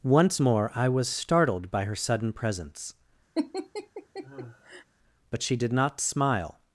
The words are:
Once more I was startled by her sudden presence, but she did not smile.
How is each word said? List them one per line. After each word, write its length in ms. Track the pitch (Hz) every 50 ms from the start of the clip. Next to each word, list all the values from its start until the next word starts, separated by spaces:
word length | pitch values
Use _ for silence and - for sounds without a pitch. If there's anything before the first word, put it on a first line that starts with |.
| -
Once 380 | 131 131 151 175 190 - -
more 320 | 143 127 117 107 104 113 -
I 120 | 117 123
was 220 | 127 127 131 123 -
startled 600 | - - - - 170 170 165 131 95 90 90 92
by 140 | - 101 98
her 120 | 104 107
sudden 360 | - - - 117 107 113 110
presence, 640 | 107 - - 110 101 90 80 71 - - - - - _ _ _ _ _ _ _ _ 330 - - - 381 - - _ 427 403 _ _ 415 - _ _ 392 - - 277 - - 117 113 _ _ - - - - _ _ _ _ _ _ _ _ _
but 120 | - -
she 140 | - - 131
did 160 | 117 120 117
not 280 | 120 127 135 143 - -
smile. 600 | - - - 147 139 139 127 98 82 - - _ _ _